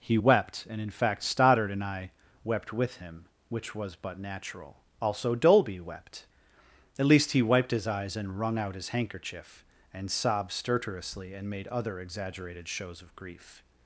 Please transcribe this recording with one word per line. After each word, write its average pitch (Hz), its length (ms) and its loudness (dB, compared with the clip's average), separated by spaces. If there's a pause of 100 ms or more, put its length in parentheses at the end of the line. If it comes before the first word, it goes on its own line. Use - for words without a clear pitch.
He 113 140 2
wept, 107 560 4
and 110 100 -6
in 104 100 -4
fact 104 340 -2
Stoddard 120 460 6
and 101 120 -4
I 95 280 -6 (340)
wept 110 280 -2
with 120 240 -2
him, 85 280 -14 (240)
which - 260 -6
was 101 220 -6
but 92 220 -10
natural. 95 580 -10 (240)
Also 113 340 0
Dolby 123 460 6
wept. - 460 -14 (720)
At 139 80 2
least 147 260 6
he 131 100 6
wiped 123 280 4
his 110 160 0
eyes 98 280 -4
and 98 240 -4
wrung 113 200 0
out 98 160 -4
his 92 140 -10
handkerchief, - 760 -6 (280)
and 95 180 -8
sobbed 104 420 0
stertorously 95 800 -4
and 98 160 -8
made 98 200 -6
other 110 300 -4
exaggerated 90 680 -10
shows 87 320 -10
of 87 140 -20
grief. - 480 -16 (220)